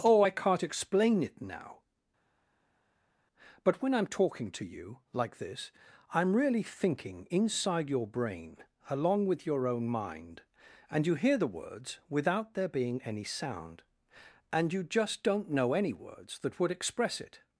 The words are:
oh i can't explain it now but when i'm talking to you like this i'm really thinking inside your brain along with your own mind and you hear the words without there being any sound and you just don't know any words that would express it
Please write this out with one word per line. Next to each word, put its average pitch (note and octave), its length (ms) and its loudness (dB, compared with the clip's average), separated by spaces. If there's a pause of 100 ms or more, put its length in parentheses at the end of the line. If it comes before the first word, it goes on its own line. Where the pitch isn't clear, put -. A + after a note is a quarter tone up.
oh A3+ 200 8
i G3 80 8
can't F#3 340 2
explain G3+ 580 2
it - 200 -4
now - 400 -14 (1800)
but - 220 2
when C4 100 2
i'm G#3+ 140 2
talking C#3 420 0
to - 160 -10
you F2 360 -14 (100)
like A#2+ 260 -2
this - 340 -10 (400)
i'm F#3 240 2
really B3 280 2
thinking F#2+ 640 -4
inside F3 640 0
your A#2+ 180 0
brain G2 480 -4 (320)
along F3 380 0
with F3+ 200 -2
your C3+ 220 0
own A#2+ 200 0
mind E2+ 560 -6 (460)
and D#3 160 0
you E3+ 100 2
hear B3 200 4
the D3 180 0
words F2+ 540 -12
without F3+ 460 0
there F#3+ 160 -2
being B2+ 320 -2
any G#2+ 220 -6
sound E2 580 -8 (720)
and E3 180 2
you F#3 140 -2
just G#3+ 400 -2
don't G#3 260 0
know C3 220 4
any F3 200 0
words - 460 -14
that C3+ 220 -4
would F3 100 4
express - 500 -2
it - 200 -16 (180)